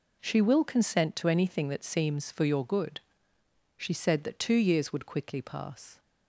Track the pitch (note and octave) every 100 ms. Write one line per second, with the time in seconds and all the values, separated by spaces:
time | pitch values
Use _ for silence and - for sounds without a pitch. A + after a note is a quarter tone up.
0 | _ _ - A3 G#3 C#4+ D#4 B3 G#3 F#3+
1 | D#3+ - E3+ E3+ F#3 - C#3+ C#3+ - E3+
2 | D#3 D3 - - D3 C#3+ B2 G3+ E3 -
3 | _ _ _ _ _ _ _ _ - E3+
4 | - D#3 D3 - - A#3 G3 D#3+ C#3+ C#3+
5 | - D#3 - C#3 - C#3+ C#3+ B2+ - -
6 | _ _